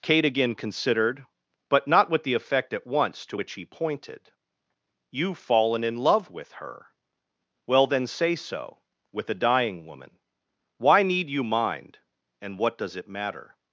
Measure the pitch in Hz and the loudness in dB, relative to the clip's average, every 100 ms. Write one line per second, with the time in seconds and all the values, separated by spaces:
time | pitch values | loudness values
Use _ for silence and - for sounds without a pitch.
0 | - 160 151 131 127 110 107 - 135 113 | 2 2 2 2 0 0 -6 -4 0 2
1 | 110 139 135 _ _ _ _ 139 143 170 | 0 -2 -16 _ _ _ _ 2 4 4
2 | 175 165 135 117 - 135 - 104 123 143 | 4 0 0 -2 2 -2 0 -8 -2 0
3 | 110 - - 101 95 - 85 - 160 143 | 0 -2 -8 -8 -6 -10 -14 -6 -6 -6
4 | - - _ _ _ _ _ _ _ _ | -10 -18 _ _ _ _ _ _ _ _
5 | _ 123 185 175 - 117 113 117 117 117 | _ -4 -4 -4 2 4 4 0 -2 0
6 | 139 214 185 82 73 - 67 - - _ | 2 2 -2 -16 -14 -14 -14 -14 -20 _
7 | _ _ _ _ _ _ - 131 135 135 | _ _ _ _ _ _ 2 4 4 2
8 | 123 - 170 170 - 82 60 _ _ _ | -2 -2 -2 -2 -6 -10 -10 _ _ _
9 | _ 104 98 98 120 127 117 90 80 71 | _ -8 -6 0 2 2 0 -6 -14 -18
10 | 64 _ _ _ _ _ _ _ 127 185 | -18 _ _ _ _ _ _ _ 4 4
11 | 190 180 160 139 117 113 110 73 58 _ | 4 0 -2 -4 0 0 0 -4 -12 _
12 | _ _ _ _ 101 95 113 117 98 90 | _ _ _ _ -12 -2 -2 -2 -8 -8
13 | 98 101 104 73 58 _ _ | -12 -8 -8 -10 -18 _ _